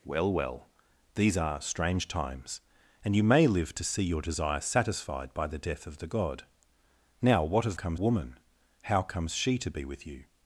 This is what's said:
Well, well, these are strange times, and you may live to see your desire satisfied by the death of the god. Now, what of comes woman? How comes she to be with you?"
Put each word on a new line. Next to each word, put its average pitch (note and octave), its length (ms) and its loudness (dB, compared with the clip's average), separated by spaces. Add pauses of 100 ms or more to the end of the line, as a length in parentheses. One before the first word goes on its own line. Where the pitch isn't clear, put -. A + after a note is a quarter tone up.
Well, E2 300 0
well, C2 340 -2 (460)
these G#2 240 4
are D2+ 240 0
strange F2+ 460 0
times, C2 540 -6 (440)
and G2+ 100 2
you G#2+ 80 6
may C3+ 220 8
live F2+ 300 2
to - 80 -8
see - 200 -2
your E2 200 0
desire D2+ 360 -2
satisfied C#2+ 760 -2
by D#2+ 120 -2
the D2+ 140 -6
death D#2 260 -6
of D2+ 140 -12
the F2 80 -8
god. E2+ 380 -4 (760)
Now, A#2 220 4
what G2 240 2
of F#2+ 100 -4
comes E2+ 280 -4
woman? F#2+ 400 0 (440)
How F#2+ 200 0
comes E2 280 -6
she B2+ 280 0
to F2+ 100 -6
be D2 140 -8
with C#2 220 -12
you?" C2+ 180 -14 (220)